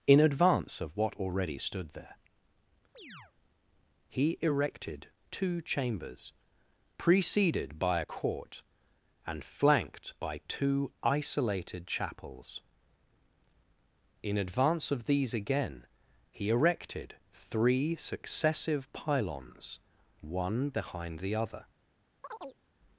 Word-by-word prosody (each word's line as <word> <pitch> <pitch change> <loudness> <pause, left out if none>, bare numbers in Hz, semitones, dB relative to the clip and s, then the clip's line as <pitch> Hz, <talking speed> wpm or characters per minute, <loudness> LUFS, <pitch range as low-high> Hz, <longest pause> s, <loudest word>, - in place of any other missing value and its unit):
In 140 +1 +11
advance 155 +4 +4
of 80 +3 -7
what 110 0 +1
already 95 -7 -2
stood 90 -2 -3
there, - - -14 1.9
he 150 +6 +1
erected 145 -3 -1 0.2
two 175 -3 -2
chambers, 120 - -4 0.6
preceded 175 - +4
by 90 -1 +2
a 80 - -1
court - - -5 0.6
and - - -5
flanked 145 - +2
by - - -5
two 140 0 0
isolated 100 - 0
chapels. - - -6 1.6
In 105 0 -1
advance 135 - +2
of 120 -5 -2
these 140 -4 +2
again, 105 - -1 0.5
he 100 - -5
erected 155 +10 +1 0.2
three 130 +8 +1
successive 155 -4 +1
pylons, 90 - -3 0.4
one 95 - -2
behind 85 - -6
the 95 +4 -3
other. 110 +1 -3
125 Hz, 90 wpm, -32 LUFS, 90-145 Hz, 1.9 s, In